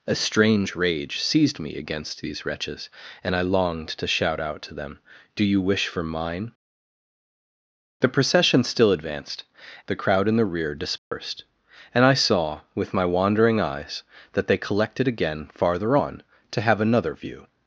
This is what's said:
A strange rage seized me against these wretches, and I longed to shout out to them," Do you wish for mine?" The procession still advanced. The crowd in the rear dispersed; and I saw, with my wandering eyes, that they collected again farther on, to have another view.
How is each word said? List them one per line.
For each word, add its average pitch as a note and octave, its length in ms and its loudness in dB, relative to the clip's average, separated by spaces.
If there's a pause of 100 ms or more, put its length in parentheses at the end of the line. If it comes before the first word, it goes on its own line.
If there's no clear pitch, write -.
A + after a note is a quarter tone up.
A - 80 0
strange G#2+ 600 2
rage E2+ 440 -2
seized - 400 2
me D2+ 160 -8
against D#2 460 -8
these D2+ 240 -8
wretches, - 440 -6 (340)
and F2+ 120 0
I F2+ 60 2
longed F2+ 480 0
to - 180 -6
shout E2 320 0
out D2+ 240 -6
to - 100 -16
them," D2 260 -12 (360)
Do G#2+ 80 2
you G2 180 4
wish F#2+ 260 0
for - 140 -6
mine?" E2+ 520 -6 (1500)
The B2+ 100 4
procession C#3 540 4
still A2+ 280 4
advanced. D#2 520 -4 (420)
The G2+ 100 -4
crowd G2+ 340 2
in A2+ 80 2
the A2+ 80 2
rear E2 280 -4
dispersed; - 680 -10 (500)
and B2 120 6
I C3+ 80 6
saw, E2 480 0 (120)
with G2 200 -4
my F#2 100 2
wandering G#2 560 4
eyes, D2 420 -4 (300)
that - 160 -2
they G2 100 4
collected A2 500 -2
again D#2 460 -4
farther F#2+ 440 2
on, F2 260 0 (300)
to A#2+ 100 -4
have G#2+ 180 2
another G#2+ 360 2
view. - 320 -14 (200)